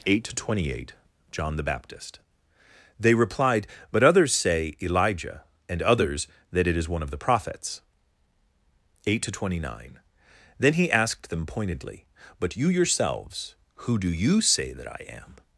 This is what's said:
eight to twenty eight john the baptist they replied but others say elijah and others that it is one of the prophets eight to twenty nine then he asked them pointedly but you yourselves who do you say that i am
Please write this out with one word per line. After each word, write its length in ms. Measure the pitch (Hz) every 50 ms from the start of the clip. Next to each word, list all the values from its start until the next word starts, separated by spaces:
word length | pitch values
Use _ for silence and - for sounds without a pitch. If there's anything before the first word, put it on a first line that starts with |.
| -
eight 160 | 95 98 113 113
to 120 | - -
twenty 320 | - - - 110 101 82
eight 260 | 71 62 60 64 - - _ _ _ _ _ _ _
john 280 | - - 80 78 78
the 120 | 76 73 73
baptist 520 | 69 62 - - - - - - - - _ _ _ _ _ _ _ _ _ _ - - - _ _ -
they 140 | 104 117 117
replied 540 | 113 117 104 - - 135 131 120 110 101 - - - - _
but 100 | - 107
others 320 | 123 151 175 190 170 131 -
say 420 | - - 95 85 80 80 80 - _
elijah 640 | 90 87 87 92 92 110 104 82 - - - - - _ _ _ _ -
and 140 | 87 82 80
others 440 | 104 123 117 - 71 71 73 - - - _ _ _
that 160 | - 90 87
it 100 | 85 82
is 140 | 85 80 80
one 140 | 87 82 78
of 80 | 71
the 80 | 76
prophets 640 | 76 - - 123 110 - - - - - - - - _ _ _ _ _ _ _ _ _ _ _ _ _ _ _ _ _ _ _ _ _ _ _ _ _
eight 180 | 104 104 117 -
to 80 | -
twenty 400 | 98 - 107 95 90 85 80 65
nine 280 | 57 58 58 62 - - _ _ _ _ _ _ - - - _ _
then 180 | - 117 143 156
he 140 | 165 180 -
asked 400 | - 113 110 113 - - - -
them 160 | - 80 80
pointedly 600 | - - 113 107 92 78 69 - - - - _ _ _ _ - - - _
but 160 | 90 90 -
you 140 | 101 135 180
yourselves 840 | 180 180 170 - - - 117 78 60 52 50 - - - - - - _ _ _ _
who 240 | - - - 120 107
do 100 | 92 90
you 300 | 82 82 98 143 190 220
say 320 | 214 - - - 67 64
that 160 | 62 64 -
i 160 | 57 - - - 50
am 300 | 55 52 - - 65 - _ _ _